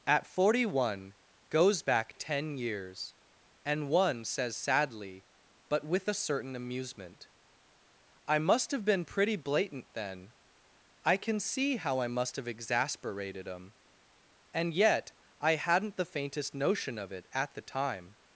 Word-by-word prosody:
At 150 - +5
forty 215 +7 +4
one 105 - -1 0.3
goes 175 +3 +5
back 110 -1 +2
ten 145 -1 -3
years, 100 -7 -5 0.5
and 150 0 -1
one 160 -8 +3
says 120 -1 -1
sadly, 110 -10 0 0.4
but 150 0 +1
with 185 +6 -1
a 210 - +2
certain 145 -10 -2
amusement: 125 -6 -8 1.0
"I 150 0 +4
must 195 +11 +3
have 275 -6 -1
been 195 -4 +3
pretty 200 +6 +2
blatant 145 - -2
then. 95 -1 -8 0.7
I - - +5
can 215 +1 -1
see 265 +6 +1
how 140 - -1
I 125 - 0
must 125 +1 -2
have 135 -3 -6
exasperated 110 -5 -2
'em. 90 +2 -11 0.8
And 165 +1 0
yet 210 +6 +4 0.3
I 160 +2 +4
hadn't 180 +6 +2
the 180 - 0
faintest 145 -4 -4
notion 140 - 0
of 100 -2 -7
it 90 -2 -10
at 135 +2 -1
the - - -9
time. 115 -9 -4
140 Hz, 145 wpm, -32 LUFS, 115-175 Hz, 1.0 s, At